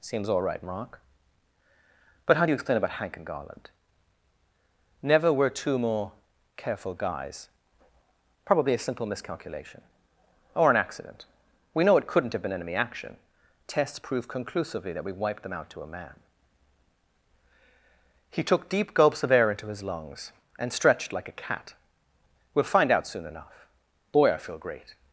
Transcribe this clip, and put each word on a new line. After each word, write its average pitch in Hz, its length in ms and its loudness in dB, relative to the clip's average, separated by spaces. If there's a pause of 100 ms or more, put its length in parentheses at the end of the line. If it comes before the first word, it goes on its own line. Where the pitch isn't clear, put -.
"Seems 104 260 -6
all 98 140 2
right, 87 220 -4
Mark. 92 360 -10 (1300)
But 151 100 6
how 165 120 2
do 160 60 2
you 147 40 4
explain 120 220 0
about 98 220 0
Hank 98 180 -8
and 82 100 -14
Garland? - 440 -14 (1300)
Never 156 300 4
were 135 160 4
two 139 280 -2
more 110 360 0 (420)
careful 98 400 -6
guys." 80 540 -6 (960)
"Probably 147 280 4
a 117 60 2
simple 117 280 -6
miscalculation. 82 760 -10 (720)
Or 160 160 6
an 117 60 6
accident. - 480 -4 (500)
We 160 80 2
know 190 140 8
it 135 100 2
couldn't 127 240 0
have 101 120 -4
been 95 100 -4
enemy 85 220 -6
action. - 420 -4 (500)
Tests - 320 -4
prove 127 300 -4
conclusively 120 640 -6
that 82 120 -6
we 98 60 -6
wiped 104 320 -4
them 95 100 -8
out 82 180 -8
to 80 120 -12
a 78 100 -12
man." 87 220 -12 (2250)
He 160 140 -2
took - 240 0
deep 202 260 -2
gulps 151 300 6
of 131 80 4
air 117 180 6
into 104 160 -6
his 104 160 -8
lungs, 82 480 -8 (300)
and 101 120 -4
stretched - 380 2
like 90 160 -6
a - 140 -14
cat. - 340 -8 (800)
"We'll 139 180 2
find 151 200 6
out 92 140 4
soon 85 180 -10
enough. 78 420 -16 (460)
Boy, 143 200 6
I 80 40 -2
feel 80 220 -10
great!" 80 360 -12 (180)